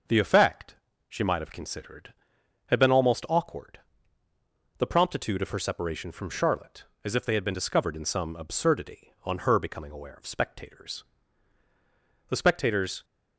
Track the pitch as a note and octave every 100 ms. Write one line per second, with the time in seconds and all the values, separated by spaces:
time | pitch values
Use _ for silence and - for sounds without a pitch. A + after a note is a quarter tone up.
0 | _ A2+ G2 G3+ E3 - - _ _ _
1 | _ - G2 F2 D#2 - D#2 - - -
2 | - _ _ _ _ _ _ A#2+ C3 C3
3 | B2 A#2 - E3 - C#2+ - - _ _
4 | _ _ _ _ _ _ _ _ A#2+ E3+
5 | F3 - - F#2+ F#2+ G2+ - - E2+ D#2
6 | F2+ - F#2 - D#3+ A2 - - - _
7 | G#2+ A2+ - G#2+ F#2+ F#2 - E3+ G2+ D#2
8 | D#2 F#2+ E2 E2 D#2 - E3 C#3+ D2+ -
9 | _ _ - F#2 - G#2+ E2 - D2+ D2
10 | C#2+ - - - - - - - - -
11 | _ _ _ _ _ _ _ _ _ _
12 | _ _ _ B2+ F3+ - B2+ G#2 F#2+ -
13 | _ _ _